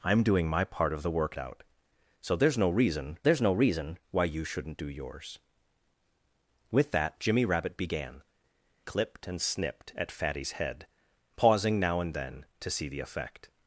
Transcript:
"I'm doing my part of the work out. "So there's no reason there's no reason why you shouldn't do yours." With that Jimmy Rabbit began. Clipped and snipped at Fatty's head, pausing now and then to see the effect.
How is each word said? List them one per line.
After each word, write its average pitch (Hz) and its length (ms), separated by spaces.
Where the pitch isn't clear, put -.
"I'm 104 200
doing 95 240
my 80 160
part 78 300
of 76 100
the 85 80
work 80 260
out. 64 240
"So - 160
there's 135 220
no 95 120
reason 82 520
there's 151 200
no 101 120
reason 87 440
why 90 140
you 80 200
shouldn't 73 320
do 73 120
yours." 67 500
With 135 220
that 78 260
Jimmy 117 260
Rabbit 85 320
began. 76 460
Clipped - 480
and 90 120
snipped - 560
at - 160
Fatty's 71 400
head, - 340
pausing 107 440
now 87 200
and 85 140
then 67 320
to 90 100
see - 180
the 69 120
effect. - 500